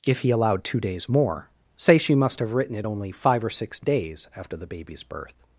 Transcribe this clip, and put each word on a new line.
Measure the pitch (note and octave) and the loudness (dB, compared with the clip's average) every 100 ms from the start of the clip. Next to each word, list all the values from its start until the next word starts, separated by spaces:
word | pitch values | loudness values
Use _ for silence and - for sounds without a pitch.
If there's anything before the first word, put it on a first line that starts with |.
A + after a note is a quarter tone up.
If | - B2+ | 2 2
he | B2+ | 2
allowed | A#2 A2 F#2+ | 2 2 0
two | - A#2+ | -2 -4
days | G2+ F2+ - | -4 -4 0
more, | C3+ B2 D2 - _ _ | 2 2 -4 -12 _ _
say | - - E3 | 0 6 6
she | - | 6
must | C#3+ C3 - | 4 2 0
have | A2+ | -2
written | A#2+ C3+ | -2 -2
it | G#2+ G#2+ | -4 -4
only | G#2 G2 | -4 -8
five | F2+ C#3 B2 | 0 2 2
or | A2 | 0
six | - A2+ - | -4 -6 -4
days | - C#3+ E2 D#2+ - | 0 0 -2 -10 -14
after | - F#2 E2 | -14 -12 -12
the | E2+ | -10
baby's | E2+ D#2+ D#2 | -12 -12 -14
birth. | - D2+ C#2+ _ _ | -12 -12 -14 _ _